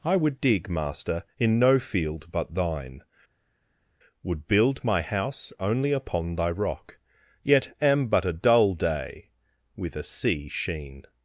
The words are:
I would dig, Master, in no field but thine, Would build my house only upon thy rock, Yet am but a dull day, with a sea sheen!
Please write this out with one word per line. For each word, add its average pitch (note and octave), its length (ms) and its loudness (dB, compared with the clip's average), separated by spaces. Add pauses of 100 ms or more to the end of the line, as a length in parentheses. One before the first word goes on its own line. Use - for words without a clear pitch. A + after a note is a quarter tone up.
I E3+ 120 2
would D#3 260 2
dig, A2 260 2
Master, E2 560 -2 (140)
in A2+ 220 4
no B2+ 180 6
field D#2+ 540 -2
but D#2+ 240 -4
thine, D#2 480 -4 (1200)
Would E2 240 -4
build A#2 360 2
my G2+ 180 2
house G#2+ 560 -6
only B2+ 340 0
upon E2+ 440 -2
thy E2+ 140 0
rock, F2 480 -4 (460)
Yet C#3 360 2
am C#3+ 280 2
but F#2+ 180 2
a F2 80 -2
dull A2 400 4
day, D#2+ 560 -4 (480)
with F2+ 180 -6
a D2+ 80 -6
sea D2+ 460 -2
sheen! C#2+ 560 -8 (180)